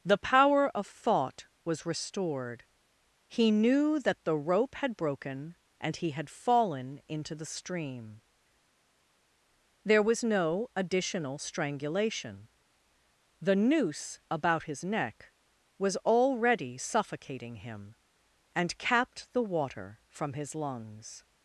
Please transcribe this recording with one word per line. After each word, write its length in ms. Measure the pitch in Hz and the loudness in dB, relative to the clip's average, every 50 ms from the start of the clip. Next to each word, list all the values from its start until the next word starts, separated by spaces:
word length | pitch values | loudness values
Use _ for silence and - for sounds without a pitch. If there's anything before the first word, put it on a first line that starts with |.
| _ | _
The 140 | 170 202 | 2 0
power 520 | 196 - - 262 262 277 285 285 277 277 262 - | 2 2 4 6 8 8 8 6 4 4 2 0
of 120 | 208 196 | -4 -6
thought 580 | - - - - 247 208 160 135 127 - - - _ _ _ _ | -6 -12 -2 2 4 4 4 2 0 -6 -14 -20 _ _ _ _
was 220 | 165 160 - - | -4 -4 -2 -2
restored; 760 | 170 160 - - - - 208 185 165 147 131 127 120 117 120 - _ _ _ _ _ _ _ _ _ _ _ _ | -6 -4 -4 -6 -8 -6 -4 -4 -2 -2 -4 -6 -8 -10 -12 -16 _ _ _ _ _ _ _ _ _ _ _ _
he 240 | _ - - 226 220 | _ 0 4 4 6
knew 480 | 214 214 220 240 262 285 294 302 311 302 | 6 6 6 6 4 4 4 2 0 2
that 240 | - 208 175 _ _ | 2 0 -2 _ _
the 120 | 170 160 | 0 0
rope 380 | 151 143 165 180 202 262 262 - | 0 2 2 2 2 2 0 -4
had 240 | - - 269 208 | -4 -4 -4 -2
broken 600 | - 165 147 139 - - 143 135 135 143 165 175 _ _ _ _ _ | -2 -2 -2 -2 -4 -6 -8 -8 -8 -10 -12 -14 _ _ _ _ _
and 160 | - 156 156 | -6 -6 -4
he 140 | - 175 165 | -2 -4 -4
had 180 | 131 156 151 | -4 -4 -8
fallen 760 | - - - - 247 247 240 233 190 147 131 127 131 143 139 _ | -10 -12 -6 0 2 4 4 2 2 -2 -6 -8 -10 -12 -14 _
into 280 | - 156 151 147 - 160 | -8 -8 -8 -6 -8 -10
the 100 | 151 160 | -10 -10
stream. 800 | - - - - - 180 175 156 139 127 123 113 110 107 110 _ _ _ _ _ _ _ _ _ _ _ _ _ _ _ _ _ _ _ _ _ _ _ _ _ _ _ _ _ _ _ _ _ | -12 -12 -12 -10 -8 -6 -6 -6 -6 -8 -10 -12 -14 -16 -18 _ _ _ _ _ _ _ _ _ _ _ _ _ _ _ _ _ _ _ _ _ _ _ _ _ _ _ _ _ _ _ _ _
There 180 | 196 214 214 | 4 6 6
was 220 | 208 220 233 - 247 | 6 4 2 2 2
no 420 | 226 214 196 170 156 165 196 233 - _ | 0 2 2 2 2 0 -2 -4 -4 _
additional 640 | 190 190 165 190 185 175 - - 190 156 131 135 147 | -4 -2 0 0 -2 -2 -2 -4 -4 -4 -6 -6 -8
strangulation; 1080 | - - - - 156 143 143 135 143 147 160 196 214 226 - - - 120 101 98 107 _ _ _ _ _ _ _ _ _ _ _ _ _ _ _ _ _ _ _ | -10 -8 -4 -4 -4 -4 -4 -4 -6 -4 -2 0 -2 -2 -2 -6 -10 -10 -14 -14 -18 _ _ _ _ _ _ _ _ _ _ _ _ _ _ _ _ _ _ _
the 140 | 160 190 196 | 0 2 2
noose 640 | 196 208 247 311 330 247 160 143 - - - - - _ _ | 4 4 4 4 4 2 0 -2 -6 -12 -12 -14 -18 _ _
about 360 | 160 156 - 175 165 156 - | -6 0 2 2 2 2 -2
his 180 | - 147 - | -8 -8 -8
neck 480 | - 180 220 202 143 110 - _ - - _ _ _ _ _ _ _ _ _ _ | -6 -4 -2 -2 -4 -4 -6 _ -20 -20 _ _ _ _ _ _ _ _ _ _
was 160 | 196 196 185 - | -2 0 0 0
already 800 | _ - 220 240 254 277 269 226 226 240 240 190 147 123 123 | _ 4 4 6 4 4 2 2 2 2 2 0 -2 -10 -8
suffocating 840 | 131 - - - 226 196 - 165 - - - 139 123 120 117 117 101 | -10 -10 0 0 0 0 0 -8 -12 -10 -12 -12 -10 -10 -12 -12 -12
him 320 | 90 117 110 104 101 104 113 _ _ _ _ _ _ _ _ _ _ _ | -12 -12 -12 -12 -14 -16 -20 _ _ _ _ _ _ _ _ _ _ _
and 240 | _ 170 175 170 - | _ -2 -2 -2 -2
capped 560 | - - - 247 233 254 _ _ - - _ | -6 -2 2 2 2 2 _ _ -20 -20 _
the 100 | _ 247 | _ -2
water 580 | 233 202 180 160 143 127 - 110 92 98 110 _ _ _ | 0 0 0 -2 -2 -2 -6 -12 -14 -14 -16 _ _ _
from 240 | _ - 160 143 | _ -6 -6 -6
his 240 | 131 147 147 139 - | -4 -6 -8 -8 -6
lungs. 680 | 156 151 143 131 120 110 107 107 107 113 - - - _ _ _ _ | -6 -6 -6 -6 -8 -10 -14 -16 -16 -18 -18 -18 -20 _ _ _ _